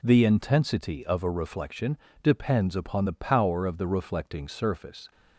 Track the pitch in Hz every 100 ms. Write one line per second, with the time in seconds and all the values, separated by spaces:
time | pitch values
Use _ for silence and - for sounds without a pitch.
0 | 113 120 110 107 - 143 147 107 - 147
1 | 120 90 90 87 80 92 73 - 120 151
2 | _ _ 151 139 - 127 92 92 85 101
3 | 98 82 - 131 101 85 92 85 90 95
4 | - 85 78 80 71 - 110 85 - -
5 | - _ _